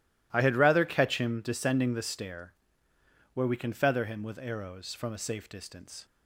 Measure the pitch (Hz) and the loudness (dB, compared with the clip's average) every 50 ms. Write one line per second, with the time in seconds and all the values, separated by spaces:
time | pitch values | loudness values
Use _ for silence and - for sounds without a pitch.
0 | _ _ _ _ _ _ - 117 127 135 120 120 143 147 156 170 170 170 - - | _ _ _ _ _ _ 0 4 4 4 6 8 6 8 8 6 2 2 4 2
1 | 139 131 - - 123 117 117 117 113 - 117 - - 131 131 131 127 123 120 113 | 4 4 2 -2 0 0 -2 -2 -4 -6 -6 -2 0 0 2 2 2 0 0 -2
2 | 110 - - - 107 95 90 85 87 92 _ _ _ _ _ _ _ _ _ _ | -4 -6 -8 -8 -10 -10 -10 -14 -14 -18 _ _ _ _ _ _ _ _ _ _
3 | _ _ _ _ _ _ _ 131 131 123 123 120 - 120 110 - - 139 127 123 | _ _ _ _ _ _ _ -2 0 0 0 -2 -4 -6 0 2 2 2 4 2
4 | 113 104 113 107 104 110 107 - 131 120 113 110 98 92 92 95 92 - - - | -2 -4 -6 -8 -8 -8 -10 -10 -8 -8 -8 -8 -8 -10 -12 -14 -12 -14 -10 -8
5 | - 117 110 101 - - 110 104 - - - 95 - - - 90 92 - - - | -6 -8 -6 -6 -6 -6 -6 -6 -8 -12 -16 -16 -16 -16 -18 -18 -18 -18 -18 -18
6 | - _ _ _ _ | -18 _ _ _ _